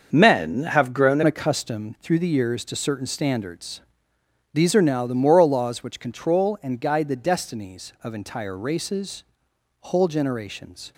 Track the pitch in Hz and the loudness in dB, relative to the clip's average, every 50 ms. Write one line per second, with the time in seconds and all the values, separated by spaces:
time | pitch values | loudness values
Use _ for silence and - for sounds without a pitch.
0 | _ _ - 143 208 226 165 101 80 78 87 117 156 - - 151 135 127 123 135 | _ _ 4 6 6 6 6 4 0 -4 -4 -6 -4 2 2 2 2 2 2 2
1 | 135 135 139 147 170 156 - - - 156 143 - - - 120 107 107 107 - _ | 4 4 4 4 2 2 0 0 -2 -2 -2 -2 -6 -8 -8 -8 -8 -10 -12 _
2 | - - 170 165 175 175 156 135 123 117 120 113 - - 135 - - 151 143 127 | -2 0 0 0 0 0 0 0 0 0 -2 -6 -8 -10 -10 -6 -4 -4 -4 -4
3 | 135 123 - - 156 139 131 117 98 90 85 _ - - - - _ _ _ _ | -6 -8 -6 -4 -2 -2 -2 -2 -4 -8 -12 _ -14 -16 -16 -16 _ _ _ _
4 | _ _ _ _ _ _ _ _ _ _ - 147 165 175 - 220 175 147 131 123 | _ _ _ _ _ _ _ _ _ _ 0 2 2 4 6 4 4 4 2 0
5 | 123 120 127 127 131 143 165 185 175 147 139 123 123 120 120 - - 120 - - | -4 -2 -2 2 4 6 8 8 8 6 4 0 -2 -2 -6 -8 -12 -14 -14 -10
6 | - 123 113 - - 165 170 185 190 202 208 - - 131 127 117 135 147 147 156 | -12 -12 -12 -6 -2 0 2 2 2 0 -2 -6 -6 -6 -6 -4 -2 -2 0 0
7 | 156 143 139 123 117 170 180 175 - - 123 110 101 92 92 90 - - _ _ | 0 -2 -4 -4 0 0 0 0 -2 -10 -10 -12 -12 -12 -14 -18 -18 -20 _ _
8 | - 120 110 107 95 - - 117 107 98 92 95 104 135 160 165 - - 202 196 | -12 -10 -10 -8 -10 -8 -10 -8 -8 -6 -8 -6 -4 -4 -4 -4 -4 -4 -6 -6
9 | 202 180 - - _ _ _ _ _ _ _ _ _ _ _ _ - - - 180 | -6 -10 -14 -16 _ _ _ _ _ _ _ _ _ _ _ _ -8 -2 2 2
10 | 190 175 151 156 143 135 123 117 104 95 - - - 87 90 - - - _ | 2 2 2 -2 -2 -2 -4 -6 -8 -10 -12 -14 -16 -18 -18 -18 -18 -18 _